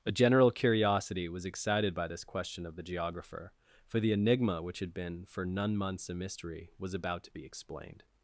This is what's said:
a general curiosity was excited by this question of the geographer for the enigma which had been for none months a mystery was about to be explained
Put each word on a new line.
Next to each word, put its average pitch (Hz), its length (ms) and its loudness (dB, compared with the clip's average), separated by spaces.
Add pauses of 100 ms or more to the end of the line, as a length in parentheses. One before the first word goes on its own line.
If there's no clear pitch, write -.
a - 80 -2
general 123 380 8
curiosity 101 800 2
was 90 160 -6
excited 104 480 0
by 85 160 -4
this 85 160 -8
question 90 400 -6
of 82 120 -10
the 87 60 -10
geographer 85 720 -8 (340)
for 113 140 0
the 107 120 4
enigma 104 500 2
which 87 160 -8
had 90 160 -6
been 87 320 -8
for - 180 -6
none 101 320 0
months 95 320 -4
a 90 60 -6
mystery 87 640 -8
was 92 160 -6
about 87 300 -4
to - 60 -20
be 76 140 -14
explained - 600 -14 (200)